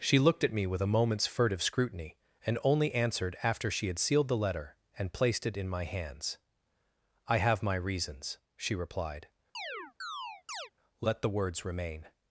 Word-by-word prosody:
She 140 Hz, -, +7 dB
looked 160 Hz, +5 st, +6 dB
at -, -, +4 dB
me 105 Hz, -3 st, +1 dB
with 95 Hz, 0 st, -2 dB
a 100 Hz, +3 st, +3 dB
moment's 110 Hz, -2 st, +4 dB
furtive 105 Hz, -7 st, +2 dB
scrutiny, 95 Hz, -9 st, 0 dB, 0.3 s
and 110 Hz, +2 st, +1 dB
only 150 Hz, +2 st, +5 dB
answered 115 Hz, -7 st, +1 dB
after 115 Hz, 0 st, +1 dB
she 100 Hz, +3 st, 0 dB
had 90 Hz, -3 st, -2 dB
sealed 145 Hz, +8 st, +4 dB
the 120 Hz, -4 st, +2 dB
letter, 85 Hz, -8 st, -3 dB, 0.2 s
and 95 Hz, -3 st, -4 dB
placed 120 Hz, -4 st, +2 dB
it 110 Hz, -4 st, -2 dB
in 95 Hz, -1 st, -3 dB
my 90 Hz, -1 st, -3 dB
hands. 85 Hz, -4 st, -5 dB, 0.9 s
"I -, -, +5 dB
have 115 Hz, -4 st, +4 dB
my 100 Hz, -3 st, +1 dB
reasons," 90 Hz, -6 st, -3 dB, 0.2 s
she -, -, -1 dB
replied. 85 Hz, -4 st, -5 dB, 1.7 s
"Let 110 Hz, -1 st, 0 dB
the 110 Hz, -3 st, +1 dB
words 95 Hz, -3 st, -1 dB
remain." 85 Hz, -3 st, -6 dB
100 Hz, 165 wpm, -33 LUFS, 90-115 Hz, 1.7 s, She